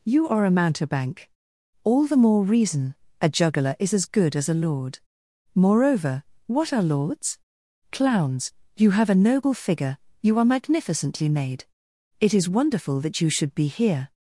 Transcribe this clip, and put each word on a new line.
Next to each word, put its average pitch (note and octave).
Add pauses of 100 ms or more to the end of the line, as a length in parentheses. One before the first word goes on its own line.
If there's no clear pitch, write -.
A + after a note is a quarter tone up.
You D4+
are G#3+
a F#3
mountebank. D3+ (540)
All C4+
the C#4+
more G#3+
reason. F#3 (260)
A E3+
juggler C#3+
is G3
as G3
good E3+
as C#3+
a E3
lord. D3 (560)
Moreover, F#3+ (240)
what D4
are A#3
lords? D3+ (540)
Clowns. E3+ (240)
You G#3+
have G#3
a F#3+
noble C4
figure; C#3+ (240)
you G#3+
are A#3
magnificently F#3
made. C3+ (540)
It G#3+
is F3+
wonderful F#3+
that D#3
you D#3+
should D3
be D3+
here. C#3+ (220)